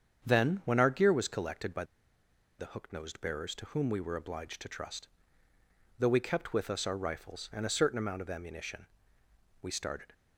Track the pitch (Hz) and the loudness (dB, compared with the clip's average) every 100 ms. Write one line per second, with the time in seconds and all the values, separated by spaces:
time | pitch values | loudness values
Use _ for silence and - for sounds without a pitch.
0 | _ _ - 117 123 196 - 120 131 131 | _ _ 4 6 6 2 2 6 6 6
1 | 196 151 - - 82 - 101 87 87 _ | 6 6 0 -4 -4 -4 -6 -4 -8 _
2 | _ _ _ _ _ _ 107 113 - 80 | _ _ _ _ _ _ -12 -10 -10 -10
3 | 80 - 82 76 85 - - 151 139 104 | -10 -6 -4 -4 -6 -8 -6 -2 0 0
4 | 85 85 82 82 80 - - - 76 - | -2 -4 -4 -8 -8 -10 -10 -10 -10 -10
5 | - _ _ _ _ _ _ _ _ - | -14 _ _ _ _ _ _ _ _ 0
6 | 123 123 - 170 - 110 - 98 - 98 | 4 4 4 -2 2 -2 0 -2 -2 0
7 | 92 82 - 90 - 110 113 - 151 120 | -2 -4 -8 -14 -10 -4 -2 4 2 2
8 | 107 95 95 85 85 80 - - - _ | -2 -4 -6 -6 -8 -10 -10 -12 -18 _
9 | _ _ _ _ _ _ 92 - 73 71 | _ _ _ _ _ _ -8 -4 -4 -6
10 | - - _ | -10 -20 _